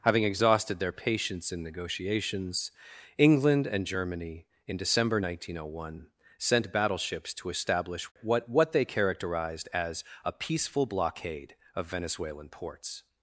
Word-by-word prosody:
Having 115 -1 +6
exhausted 110 -1 +4
their 90 -2 -1
patience 95 -3 -2
in 90 -2 -6
negotiations, 90 +3 -3 0.5
England 145 -2 +7
and 100 -2 -1
Germany, 85 -3 -5 0.2
in 95 - -5
December 110 +3 +3
nineteen 85 -2 -5
oh 80 - -9
one, 80 +1 -11 0.3
sent 120 -5 +3
battleships 105 -3 0
to - - -8
establish 90 -1 -1 0.2
what 120 +1 +1
what 160 +6 +5
they 130 - +4
characterized 85 -6 -1
as 85 -1 -2 0.2
"a - - -1
peaceful 155 -3 -1
blockade" 95 -5 -4 0.2
of 95 - -3
Venezuelan 80 -4 -5
ports. - - -10
95 Hz, 130 wpm, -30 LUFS, 85-110 Hz, 0.5 s, England